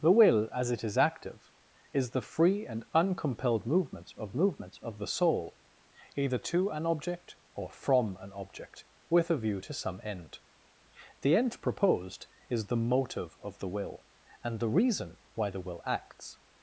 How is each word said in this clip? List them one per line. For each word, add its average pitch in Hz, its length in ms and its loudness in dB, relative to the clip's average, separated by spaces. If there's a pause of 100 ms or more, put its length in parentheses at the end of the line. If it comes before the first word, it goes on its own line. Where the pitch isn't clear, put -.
The 156 100 6
will 151 400 8
as 127 200 -2
it 120 120 -2
is 107 140 0
active - 540 -2 (420)
is 131 160 2
the 123 140 -2
free 196 420 2
and 117 200 -6 (100)
uncompelled 135 720 2
movement 139 500 -2
of 104 180 -8
movement 143 460 -2
of 107 160 -8
the 104 100 -6
soul, 104 520 0 (580)
either 131 220 0
to 185 320 0
an 156 160 -4
object 165 500 -4 (160)
or 101 180 -8
from 117 500 2
an 98 120 -12
object, - 540 -12 (240)
with 165 200 4
a 165 60 2
view 107 240 0
to 139 140 -10
some 95 280 -6
end. 92 360 -10 (800)
The 147 160 4
end 247 240 -2
proposed 101 680 0 (200)
is 113 200 -2
the 120 100 0
motive 120 640 -2
of 95 160 -10
the 95 100 -4
will, 95 360 -6 (380)
and 117 160 -4
the 113 100 0
reason 123 500 0 (160)
why 104 160 -2
the 95 100 -6
will 87 240 -8
acts. - 540 -8 (240)